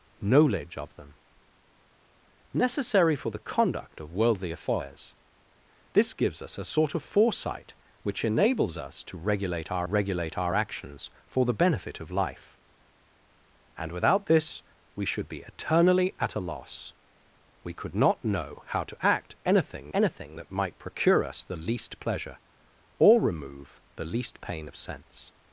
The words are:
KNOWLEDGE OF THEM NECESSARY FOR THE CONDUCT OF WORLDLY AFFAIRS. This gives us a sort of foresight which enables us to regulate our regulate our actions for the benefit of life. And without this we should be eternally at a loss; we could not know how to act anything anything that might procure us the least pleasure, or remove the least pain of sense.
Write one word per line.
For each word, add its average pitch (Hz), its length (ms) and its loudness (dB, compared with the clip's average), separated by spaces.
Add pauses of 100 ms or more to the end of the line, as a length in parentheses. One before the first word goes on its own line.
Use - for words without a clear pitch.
(200)
KNOWLEDGE 104 560 4
OF 73 180 -8
THEM 71 200 -18 (1400)
NECESSARY 175 640 2
FOR 117 160 -4
THE 107 80 -8
CONDUCT - 600 -2
OF 78 140 -10
WORLDLY 95 380 2
AFFAIRS. 80 640 -4 (760)
This 226 220 4
gives 98 260 0
us - 160 -8
a 95 80 -4
sort 151 300 0
of 113 80 -4
foresight - 720 0 (280)
which - 240 -2
enables 123 520 2
us 69 260 -10
to - 140 -10
regulate 90 540 -2
our 90 160 0
regulate 90 540 0
our 90 160 0
actions 82 560 -4 (160)
for 127 200 0
the 120 80 0
benefit 113 460 0
of 82 120 -10
life. 90 460 -4 (1200)
And 80 140 -6
without 120 340 2
this - 380 2 (320)
we 101 100 -2
should - 240 -4
be 73 120 -10
eternally 180 800 2
at - 160 -2
a 104 60 0
loss; - 520 -8 (680)
we 85 100 -6
could 82 220 -8
not 147 300 2
know 82 420 -2
how 85 180 -2
to - 200 -10
act 180 300 0 (100)
anything 76 480 0
anything 82 440 -2
that 82 160 -12
might 95 260 -2
procure 147 460 2
us 67 200 -6
the 87 140 -6
least 107 420 -4
pleasure, 85 380 -6 (600)
or 214 200 8
remove 71 600 -4 (140)
the 82 100 -6
least 110 340 -6
pain 80 280 -8
of 73 100 -14
sense. - 580 -12 (200)